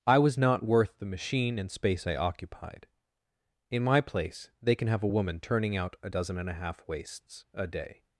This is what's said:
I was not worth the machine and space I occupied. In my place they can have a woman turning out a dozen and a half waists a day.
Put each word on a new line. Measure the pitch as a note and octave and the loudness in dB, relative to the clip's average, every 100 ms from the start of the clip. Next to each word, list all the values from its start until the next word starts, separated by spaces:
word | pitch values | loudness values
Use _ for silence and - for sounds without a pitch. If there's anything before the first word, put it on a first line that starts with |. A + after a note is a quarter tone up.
| - | 6
I | C3+ | 6
was | D3 C3 | 6 4
not | C3 B2+ | 2 2
worth | A2 A#2 G#2+ _ | 4 4 4 _
the | |
machine | G2+ F#2 - C3+ A#2+ A#2 | -10 -8 -4 -2 -2 -4
and | F#2+ | -6
space | - G#2 F2+ F2 | -2 0 0 -2
I | |
occupied. | C#2+ F2 - F#2 - - - - _ _ _ _ _ _ _ _ | -2 -2 -4 -14 -12 -14 -14 -20 _ _ _ _ _ _ _ _
In | A#2+ | -2
my | B2 C#3 | 4 4
place | C#3 F#2+ D#2+ - - _ | 2 -4 -4 -8 -20 _
they | A#2+ | 0
can | A#2+ A2+ | 2 2
have | A2 | 2
a | |
woman | G2+ G#2 F#2+ E2+ | 2 2 0 -4
turning | - A2+ G#2+ G2 | -2 0 0 -2
out | F2+ - | -4 -6
a | G2+ | -6
dozen | F#2 F2+ F2+ | -4 -2 -4
and | F2+ | -6
a | |
half | E2+ E2+ - - | -6 -8 -8 -8
waists | D#2+ - - _ - _ | -8 -8 -16 _ -20 _
a | - F#2 | -8 -6
day. | E2+ - D2 _ | -6 -8 -14 _